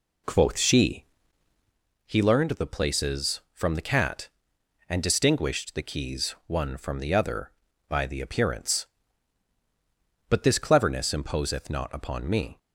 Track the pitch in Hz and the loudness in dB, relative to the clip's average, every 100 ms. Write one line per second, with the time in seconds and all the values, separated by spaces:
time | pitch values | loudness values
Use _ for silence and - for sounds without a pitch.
0 | _ _ - - 71 - - 123 87 - | _ _ 0 4 4 4 4 4 4 0
1 | _ _ _ _ _ _ _ _ _ _ | _ _ _ _ _ _ _ _ _ _
2 | _ 110 104 123 160 - - - 76 - | _ 2 4 4 2 -2 -6 -2 0 0
3 | 71 69 69 - _ - 87 80 - 139 | -2 -2 -4 -6 _ -4 -2 -2 0 0
4 | 73 - - _ _ _ _ _ _ 90 | 0 -4 -14 _ _ _ _ _ _ -2
5 | 87 - 139 156 71 - - - - 78 | 0 2 2 2 0 -4 -6 -10 -6 -6
6 | 65 64 - - - 85 69 65 - 67 | -6 -4 -6 -8 -4 -2 -2 -6 -6 -6
7 | 71 98 - 53 - _ _ _ _ 71 | 0 0 0 -6 -10 _ _ _ _ -4
8 | 65 67 62 - 104 57 - - - _ | -2 -6 -4 0 0 0 -4 -4 -4 _
9 | _ _ _ _ _ _ _ _ _ _ | _ _ _ _ _ _ _ _ _ _
10 | _ _ _ 117 135 - - 151 98 65 | _ _ _ 2 2 2 4 4 4 -2
11 | - 78 67 78 71 73 - 71 64 - | -2 -4 -2 -4 -2 -6 -4 -6 -6 -8
12 | - 64 60 107 69 - _ | -8 -6 -2 -2 -2 -12 _